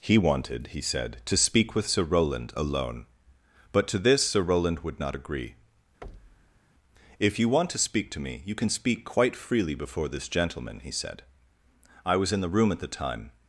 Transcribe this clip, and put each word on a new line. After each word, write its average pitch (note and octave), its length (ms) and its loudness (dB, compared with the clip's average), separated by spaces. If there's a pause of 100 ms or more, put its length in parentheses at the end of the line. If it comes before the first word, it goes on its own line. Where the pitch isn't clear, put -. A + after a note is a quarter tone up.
He G#2+ 140 6
wanted, C2+ 540 2
he D2 100 -6
said, A#1+ 440 -4
"to F#2+ 120 0
speak - 380 2
with G#2+ 120 0
Sir - 160 0
Roland D2 520 2
alone"; C2 500 -4 (680)
but G2+ 160 4
to G#2 100 -2
this B2 260 4
Sir - 200 2
Roland F2 380 2
would D#2 200 -8
not C#2+ 160 -4
agree. C2 400 -8 (1600)
"If G#2 220 2
you A2+ 80 4
want D#3 220 2
to - 100 -6
speak - 320 -2
to - 80 -8
me, C2+ 260 -8
you G#2 100 -6
can A2 140 -2
speak A2+ 360 -2
quite - 320 2
freely G2 360 0
before D2 360 -4
this C#2+ 180 -8
gentleman," E2 540 -4
he - 100 -12
said; - 320 -10 (840)
I F#2 120 2
was F#2+ 160 2
in G2 80 0
the F2+ 80 -2
room G#2 240 4
at - 80 -4
the D2+ 80 -8
time. A#1+ 420 -6 (180)